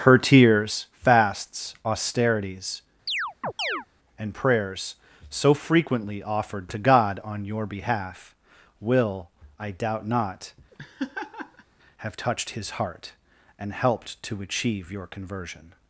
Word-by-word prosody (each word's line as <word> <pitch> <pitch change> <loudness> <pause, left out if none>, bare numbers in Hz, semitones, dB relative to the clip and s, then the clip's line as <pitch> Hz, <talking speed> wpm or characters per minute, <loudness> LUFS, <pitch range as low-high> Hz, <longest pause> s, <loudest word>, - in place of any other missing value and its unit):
Her 130 0 +10
tears, 110 -6 +7 0.2
fasts, - - +3
austerities, 100 -6 -1 1.4
and 105 -2 -8
prayers 105 -8 0 0.3
so 140 - +5
frequently 125 -11 0
offered 105 -3 -5
to 115 - -7
God 110 -5 +5
on 105 -2 -8
your 110 +1 -5
behalf 100 -2 -6 0.5
will, 105 -7 0 0.3
I 105 -1 -8
doubt 110 +2 -5
not, 115 -5 -3 1.5
have - - -10
touched - - -3
His - - -8
heart, - - -7 0.4
and 100 0 -9
helped 120 0 -2
to 105 -4 -8
achieve 100 -4 -3
your 100 -3 -10
conversion. 90 -3 -12
105 Hz, 105 wpm, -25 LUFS, 95-120 Hz, 1.5 s, Her